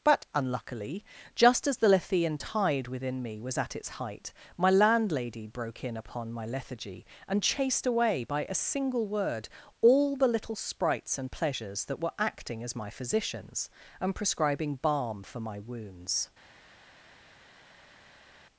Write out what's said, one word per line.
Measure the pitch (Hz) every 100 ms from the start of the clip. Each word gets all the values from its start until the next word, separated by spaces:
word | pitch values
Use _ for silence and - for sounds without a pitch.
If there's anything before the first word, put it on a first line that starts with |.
But, | - 294 -
unluckily, | 147 131 123 - 120 104 190 - - -
just | - 240 247 294
as | 254
the | 226
Lethean | 220 - 185 165 151
tide | - 220 190 139 123
within | 127 131 131
me | 120 107
was | 123 139
at | 117 117
its | -
height, | - 120 104 - - - -
my | 185
landlady | 190 214 233 214 143 120 113 107
broke | 117 113 -
in | 127 113
upon | - 123 113
my | 117 113
lethargy, | 131 - 120 104 98 - - -
and | 208
chased | - - 269 - 254
away | 233 233 156
by | 113 147 -
a |
single | - - 277 269 247 208
word | 208 180 113 - - - _
all | 233 277 285 269
the | 254
little | 226 - 220
sprites | - - 165 127 - -
and | 131
pleasures | - 156 131 104 101 -
that | 139
were | 165 -
acting | 220 - - 113
as | 117 117
my | 104
physicians, | - 123 214 - 110 - - - - - -
and | 190 185
prescribing | 208 - 151 147 151 139
balm | 156 147 120 104
for | - 120
my | 113 104
wounds. | 107 120 107 90 87 - - - - - - - - - - - - - - - - - - - - - - - -